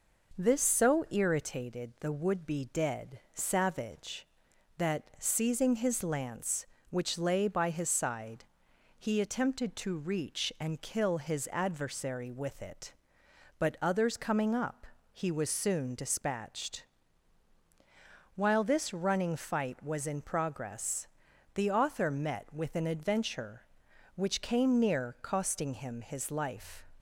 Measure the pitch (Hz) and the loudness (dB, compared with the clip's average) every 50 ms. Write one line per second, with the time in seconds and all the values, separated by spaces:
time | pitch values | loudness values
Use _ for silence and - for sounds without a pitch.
0 | _ _ _ _ _ _ - - 180 220 269 277 - - - - 233 247 294 330 | _ _ _ _ _ _ -8 2 4 4 4 6 4 2 4 6 6 6 6 6
1 | 302 - - 202 196 180 165 147 - - - 135 123 123 113 123 120 117 - _ | 2 0 2 2 4 4 4 2 2 -2 -6 -6 -6 -6 -6 -8 -8 -8 -10 _
2 | - 151 151 143 160 185 196 180 160 - 151 143 135 120 - 160 160 147 120 117 | -4 -4 -2 0 0 0 0 0 -2 -2 -2 -2 -2 -2 0 0 0 0 0 -4
3 | 110 120 131 - _ _ _ - - - - 185 185 190 170 - 117 107 80 - | -8 -12 -16 -20 _ _ _ -6 -2 2 2 4 4 2 2 -2 -6 -6 -10 -12
4 | - - - - - _ _ _ _ _ _ _ _ _ _ - 175 160 151 151 | -12 -12 -12 -12 -14 _ _ _ _ _ _ _ _ _ _ 0 0 0 0 0
5 | - - - - - - - - 226 240 247 - 262 254 247 220 233 254 233 - | -4 -10 -16 -4 -2 0 0 2 2 2 4 4 4 4 4 4 2 0 0 0
6 | - 165 156 139 131 123 113 107 - - - - - - - _ _ - - 180 | 0 0 0 0 -2 -4 -6 -8 -4 -4 -4 -4 -4 -10 -20 _ _ -4 -2 -2
7 | 175 - - 170 170 175 180 190 202 208 190 180 170 170 156 170 170 160 - - | 0 0 -2 0 2 2 4 4 2 2 2 2 2 2 0 -2 0 0 0 0
8 | - 127 117 113 110 110 113 - - _ _ _ _ _ _ _ _ _ _ _ | 0 -2 -2 -4 -8 -10 -12 -14 -16 _ _ _ _ _ _ _ _ _ _ _
9 | - 226 214 208 202 196 - 226 262 269 262 - 254 196 - - - 202 180 156 | -2 0 2 2 2 0 0 2 2 2 2 0 -4 -4 -4 -4 -4 -2 -2 -2
10 | 143 170 202 190 139 - _ - - - - - 156 160 160 147 - - - 226 | -2 -2 -2 -2 -2 -4 _ -4 -4 -4 -4 -4 -2 -2 -2 -4 -8 -4 0 0
11 | 214 190 175 160 139 156 156 143 131 - - 165 185 196 170 143 143 127 - - | 2 2 2 0 0 -2 -2 -2 -2 -4 -2 0 0 0 0 -2 -6 -6 -6 -6
12 | - 135 127 123 123 123 123 127 139 139 - - 110 92 - - - - - _ | -4 -4 -4 -4 -6 -8 -6 -6 -6 -6 -6 -8 -12 -12 -12 -14 -16 -16 -16 _
13 | _ _ _ _ _ _ - - - - _ _ 165 156 151 - - 170 185 214 | _ _ _ _ _ _ -20 -20 -20 -20 _ _ 0 0 2 2 0 2 4 4
14 | 226 233 - - - - 214 214 214 214 226 247 220 - - _ - - - - | 2 2 2 -2 0 2 2 4 4 4 2 2 0 -2 -4 _ -18 -20 -20 -20
15 | _ _ _ - - 180 160 151 151 139 - - - 208 190 160 135 127 123 - | _ _ _ -4 -2 0 2 0 0 0 0 0 2 2 2 2 0 -2 -4 -6
16 | 139 - - - - 147 131 113 107 - - - - - - - - _ _ _ | -2 -2 -4 -2 -2 -2 -4 -4 -8 -10 -10 -10 -8 -8 -10 -12 -14 _ _ _
17 | _ _ _ _ _ _ _ _ _ _ _ _ _ _ _ _ - _ _ - | _ _ _ _ _ _ _ _ _ _ _ _ _ _ _ _ -20 _ _ -20
18 | - - - - - _ - 185 196 208 214 220 214 196 285 311 - - - 170 | -20 -20 -20 -20 -20 _ -4 0 2 4 4 4 4 4 2 2 2 -2 -6 -2
19 | 165 196 196 190 180 170 165 - - - 175 151 139 127 127 - - 143 156 151 | 0 2 2 2 2 0 0 -2 -2 -2 -2 -2 0 -2 -6 -8 -6 -4 -4 -2
20 | 135 156 147 147 - - - 165 160 160 147 - 120 101 98 - - - - - | -2 -2 -4 -4 -4 -2 0 0 0 0 -2 -6 -8 -8 -8 -6 -4 -4 -4 -6
21 | - - _ - _ _ _ _ _ - _ - 202 202 190 220 262 302 - - | -8 -12 _ -20 _ _ _ _ _ -8 _ 0 0 2 4 2 2 2 2 0
22 | 190 156 139 139 147 156 131 101 - - 147 151 160 147 - 175 160 160 165 156 | 0 0 0 0 -2 -2 -2 -4 -8 -10 -6 -6 -6 -2 -2 -2 0 0 -2 0
23 | 151 202 208 220 226 - - - 117 104 107 117 - _ - - _ _ - - | 0 2 2 2 0 0 -4 -6 -8 -8 -12 -16 -20 _ -20 -20 _ _ -20 -20
24 | - - - - 190 196 - - - - 240 240 262 262 254 240 233 214 170 135 | -20 -16 -4 -2 -2 0 0 -4 -2 0 2 2 4 6 6 6 6 4 4 2
25 | 127 120 - - - - - 190 185 - - - 156 139 131 107 139 127 117 117 | 0 -4 -8 -12 -6 -2 -2 0 0 -2 -2 -2 -2 -4 -4 -6 -6 -8 -8 -8
26 | 113 - 151 135 - - 147 151 151 135 107 107 - - - - - - - - | -8 -8 -8 -6 -6 -4 -2 -2 -2 -4 -4 -8 -14 -14 -16 -16 -16 -18 -20 -20